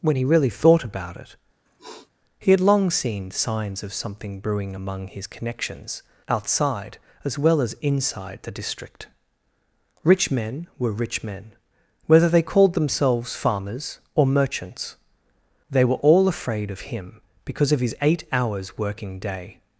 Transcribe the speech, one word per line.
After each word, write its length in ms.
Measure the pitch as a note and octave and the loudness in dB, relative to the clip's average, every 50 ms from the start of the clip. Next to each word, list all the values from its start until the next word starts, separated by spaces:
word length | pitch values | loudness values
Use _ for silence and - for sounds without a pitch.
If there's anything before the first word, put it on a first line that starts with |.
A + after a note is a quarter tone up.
When 140 | - D#3 C#3+ | 2 0 0
he 100 | C3 B2+ | 2 2
really 240 | C3+ D#3+ E3 C#3+ A#2+ | 4 4 4 4 2
thought 340 | - - - E3 E3 E3 - | 0 4 6 6 6 6 2
about 340 | A2+ - F#2+ F2+ F2 F2 | -6 -8 -8 -10 -10 -12
it, 180 | C#2+ - - - _ _ _ _ _ _ _ _ _ - - - - - _ _ _ _ _ _ _ | -14 -18 -20 -20 _ _ _ _ _ _ _ _ _ -20 -20 -20 -20 -20 _ _ _ _ _ _ _
he 120 | - G3 | 2 4
had 100 | F#3+ F3+ | 4 6
long 280 | F#3 G3+ G#3 G3+ G3 F3+ | 6 4 4 4 2 0
seen 400 | - - - B2 G#2+ G2+ F#2+ F#2 | -2 -2 -4 -4 -4 -4 -8 -6
signs 540 | - - - B2+ A2 A2 G#2+ G2+ G2 - - | -6 -4 -2 -2 -2 -2 -4 -4 -6 -8 -10
of 100 | G2 - | -10 -10
something 460 | - - A2+ G#2 - - G2+ G2 G2 | -8 -8 -8 -8 -8 -10 -10 -10 -6
brewing 360 | G#2 G#2+ G#2 G#2 G2 G2 | -4 -2 -2 -2 -2 -6
among 360 | F#2+ F#2+ F#2+ F#2+ F#2+ F#2+ F#2+ F#2+ | -8 -6 -6 -6 -6 -6 -8 -10
his 180 | - G2 F#2 | -10 -12 -12
connections 760 | - - - A#2 A#2 A#2 - - - - - - - - - _ _ _ _ _ - | -12 -10 -8 -8 -8 -4 -6 -6 -8 -8 -12 -10 -12 -12 -12 _ _ _ _ _ -4
outside 720 | B2+ G#2+ - - - - D3+ C#3+ B2 G2+ G2 A2 - - _ _ _ _ _ | -4 -2 -2 -2 0 0 0 0 0 -4 -8 -12 -16 -20 _ _ _ _ _
as 120 | C#3+ - | -6 -4
well 240 | C#3+ C#3+ D#3+ E3 D3+ | 2 4 4 4 4
as 140 | B2+ G#2+ - - | 2 0 -4 -4
inside 580 | - C#3+ C#3+ C#3 C3 - - G2+ F#2+ F#2 F#2+ - | -2 0 0 0 -2 -4 -6 -8 -12 -12 -14 -12
the 100 | - - | -12 -12
district. 560 | G2+ - G2+ - - - - - _ _ - _ _ _ _ _ _ _ _ _ _ _ _ _ _ _ _ _ _ _ _ | -10 -8 -8 -8 -8 -10 -12 -18 _ _ -20 _ _ _ _ _ _ _ _ _ _ _ _ _ _ _ _ _ _ _ _
Rich 260 | D#3+ F#3 - - - | 4 4 4 4 -2
men 380 | C#3 A#2+ A2 A2 B2 D3+ E3+ _ _ - | 0 -2 -2 -4 -6 -8 -10 _ _ -4
were 140 | B2 A2+ | -4 -2
rich 300 | G#2 G#2 A#2 - - - | -2 -2 -4 -4 -6 -8
men, 300 | - A2 G2 F2+ G2 A2 _ _ _ _ _ _ _ _ _ _ _ | -8 -8 -10 -10 -12 -16 _ _ _ _ _ _ _ _ _ _ _
whether 220 | - D#3+ E3 E3 E3+ | 6 6 6 6 6
they 140 | E3 E3+ | 4 4
called 320 | E3 - - G3+ G3 F#3+ E3+ | 2 4 4 6 6 6 4
themselves 600 | D#3+ D#3 C#3 - - D3 C3 B2 A#2+ A#2+ - - | 0 0 0 0 0 2 2 2 0 -2 -6 -10
farmers 600 | - - B2 G#2+ G2 G2 G2+ G#2+ C3+ - - - _ _ _ _ | -2 -2 0 0 0 -4 -6 -8 -8 -10 -12 -12 _ _ _ _
or 100 | D#3+ C#3 | 2 2
merchants. 720 | C3+ C3+ C#3 C#3 C3 - - - F#2 - - - - - _ _ _ _ _ _ _ _ _ _ _ _ _ _ _ | 4 4 2 2 0 -2 -8 -10 -12 -12 -12 -12 -12 -12 _ _ _ _ _ _ _ _ _ _ _ _ _ _ _
They 160 | C3+ C3+ B2+ | 2 2 4
were 180 | A#2+ C3 - | 4 2 4
all 260 | - D3 E3 F#3+ F#3+ F#3+ | 6 6 6 6 6 2
afraid 420 | - - - - A2+ G#2+ G#2 G2 | 0 -2 -4 -4 -4 -4 -4 -6
of 180 | G2 - - - | -8 -10 -10 -10
him 320 | C3+ G#2 F2+ - G#2+ - _ _ _ _ _ | -8 -8 -8 -12 -16 -20 _ _ _ _ _
because 280 | - C#3 - D3 C3+ | -12 -2 0 2 2
of 80 | D3+ B2+ | 2 2
his 140 | B2 A2+ - - | 2 -2 -2 0
eight 220 | C#3+ D3+ E3+ E3 - _ | 2 2 2 0 -2 _
hours' 460 | - B2+ B2+ A2+ G#2 G2 F#2+ - - - | -2 -2 0 0 -2 -4 -6 -8 -6 -4
working 400 | G#2+ G2+ G#2 - G#2 F#2+ F#2+ F#2 | -4 -4 -4 -6 -10 -10 -10 -6
day. 420 | F#2+ G2+ F#2+ F#2 F2+ F#2+ - _ _ _ _ | -6 -6 -6 -6 -10 -14 -18 _ _ _ _